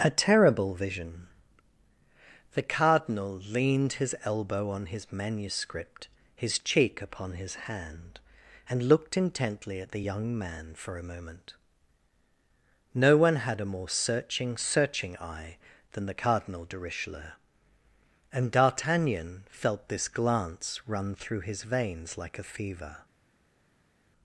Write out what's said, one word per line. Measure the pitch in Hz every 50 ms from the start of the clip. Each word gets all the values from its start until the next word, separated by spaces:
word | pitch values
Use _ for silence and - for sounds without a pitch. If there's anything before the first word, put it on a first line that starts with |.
| -
A | 160
TERRIBLE | - - - 196 208 220 202 151 113 98 98 98 92
VISION | 87 98 98 92 95 85 82 82 87 87 - - - _ _ _ _ _ _ _ _ _ _ _ _ _ _ _ _ - - - - _ _ -
The | 143 131
cardinal | - - 135 156 160 160 151 - - 113 104 98 98 98 92 95
leaned | 104 107 123 131 135 135 135 139 131 -
his | - 139 123 - - -
elbow | 107 107 110 104 95 104 98 104 101
on | 98 98 101
his | 85 101 104 - -
manuscript, | - 98 101 110 113 104 101 92 - - - - - 82 82 _ _ - - - _ _ _ _ _
his | - - 110 -
cheek | - _ - - 165 131 104 - - 104
upon | - - - 98 92 90
his | 87 95 92 - - - -
hand, | 113 98 85 78 78 82 85 90 - - _ _ - - - - - - _
and | - 123 127
looked | 120 127 151 160 - - -
intently | 190 185 175 - - 131 110 104 101 - 107 98 95
at | 92 -
the | - 104
young | 98 101 98 104 107 117 120
man | 113 98 87 82 80 80 82 -
for | - - - 92
a | 87 87
moment. | 87 87 87 87 80 82 90 _ - - _ _ _ _ _ _ _ _ _ _ _ _ _ _ _ _ _ _ _ _ _ _ _ _ _ _ _ _
No | 127 127 139 151
one | 151 165 165 160
had | 139 110 113 113 104
a | 101
more | 101 95 92 92 90
searching | - - - - 117 123 - - - - 127 123 120
searching | 110 - - - 156 143 143 - - - 90 87
eye | - 85 85 82 80 78 82 80 _ - - - _ _ _
than | - 107 101
the | 98 92
Cardinal | - - 120 117 104 - - 92 85 85
de | 87 -
Richelieu, | 92 90 85 - - - - 82 76 76 80 - _ _ _ _ _ _ _ _ _ _ _ _ _ _ _ _ _ _ _
and | - 131 127 117
D'Artagnan | 117 127 131 131 - - - 156 170 170 165 143 107 85 80 85 90 92 98 -
felt | - - - 120 104 101 - -
this | 104 95 -
glance | - - - 117 120 120 113 95 82 82 - - - - - -
run | - 107 98 98 101 98
through | - - - 117 104
his | 85 104 104 95 -
veins | 107 120 127 120 101 87 82 82 - -
like | - 87 85 -
a | - 98
fever. | - - - 107 98 92 87 82 73 73 - - _ _ _ _ _ _ _ _ _ _ _ _ _ _ _ _ _ _ _ _ _ _ _